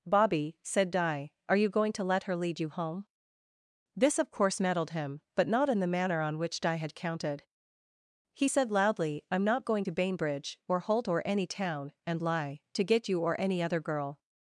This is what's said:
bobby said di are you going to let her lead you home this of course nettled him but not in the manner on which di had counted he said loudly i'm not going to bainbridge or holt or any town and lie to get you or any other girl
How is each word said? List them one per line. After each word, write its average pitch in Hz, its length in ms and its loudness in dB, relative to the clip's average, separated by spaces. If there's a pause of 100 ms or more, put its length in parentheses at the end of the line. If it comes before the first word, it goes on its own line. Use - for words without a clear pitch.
bobby 175 580 2
said 196 260 0
di 160 440 -2 (140)
are - 80 4
you 208 140 4
going 214 240 2
to 208 100 -4
let 190 200 2
her 185 120 -2
lead 175 240 -4
you 160 100 -2
home 170 360 -6 (920)
this 262 220 4
of - 140 -2
course 196 280 0
nettled 175 320 0
him 147 300 -6 (140)
but 185 120 4
not 262 220 2
in 226 100 2
the 180 140 0
manner 180 280 0
on 156 180 -2
which 165 200 -4
di 165 180 0
had 156 180 -8
counted 160 480 -6 (920)
he 277 140 0
said 262 260 0
loudly 196 580 0
i'm 185 140 0
not 220 220 0
going 214 180 0
to 185 100 -4
bainbridge 165 760 -2
or 180 120 2
holt 220 280 0
or 170 160 0
any 202 220 0
town 151 480 -6 (100)
and 165 160 -2
lie 160 400 -2 (140)
to 196 100 2
get 226 240 2
you 175 140 2
or 165 180 0
any 185 220 0
other 170 180 0
girl 147 400 -4 (200)